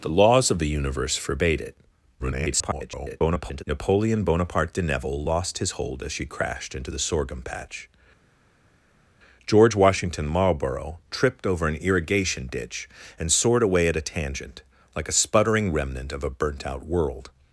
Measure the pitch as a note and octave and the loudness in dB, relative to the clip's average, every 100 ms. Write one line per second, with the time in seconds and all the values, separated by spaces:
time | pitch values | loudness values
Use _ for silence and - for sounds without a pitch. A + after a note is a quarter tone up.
0 | D2+ E2 G#2+ B2+ B2+ F#2+ D#2 D2 C#2 C2 | 0 4 6 6 4 0 0 0 -2 -2
1 | C2 - - C#2 F2 C#2 - _ _ _ | -4 -4 -4 0 0 0 -4 _ _ _
2 | _ _ C2 C2 - - - - C2 C2 | _ _ -6 -4 -2 -2 -4 -6 -8 -10
3 | C2+ - D#2+ E2 - C2+ - C#2+ - G2 | -10 0 2 2 -4 -10 -6 -4 2 2
4 | A2 A2 F2 E2+ E2+ E2 D2+ - E2 C2+ | 4 2 2 2 2 0 -2 -2 -2 -2
5 | C2 C#2+ D#2 E2 F2+ - F2+ - B1 C2 | -2 -4 -2 -2 -2 -4 -6 -4 -6 -6
6 | - - - - - - - C#2 B1+ C#2 | -8 -8 -10 -6 -6 -6 -10 -10 -8 -6
7 | - E2 C2+ C2 - F2 E2 - - _ | -2 -2 -2 -8 -10 -10 -10 -16 -16 _
8 | _ _ _ _ _ _ _ _ _ _ | _ _ _ _ _ _ _ _ _ _
9 | _ _ - _ - G#2+ A2 G#2 F#2+ G2 | _ _ -20 _ 4 8 8 8 4 4
10 | E2+ D#2 D2+ E2+ F#2+ D2+ C#2 C2 D2+ E2 | -4 -4 -2 2 2 2 -2 -4 -8 -14
11 | _ - B2+ - F#2+ F2 D#2+ D#2 F2 F#2+ | _ 0 0 0 -4 0 0 0 0 0
12 | D#2 G2+ F#2 - B1+ B1+ A#1 - - - | 2 0 0 -4 -6 -8 -8 -12 -14 -18
13 | - - E2 - A#2 A#2+ A2 F2+ E2+ D#2 | -20 -8 0 2 4 4 4 4 4 0
14 | - - C#2+ C#2 - - _ _ _ - | -4 -6 -6 -8 -12 -16 _ _ _ -8
15 | D#2 - - G#2+ G#2+ A2 G2+ D2+ C#2 B1+ | -2 0 4 4 4 2 2 0 -2 -6
16 | C2 C#2+ C#2 C2+ D2+ C#2+ C#2 C2+ D2+ F2 | -8 -6 -6 -2 -4 -2 -8 -10 -2 0
17 | D2 C2 - _ _ | 0 -4 -16 _ _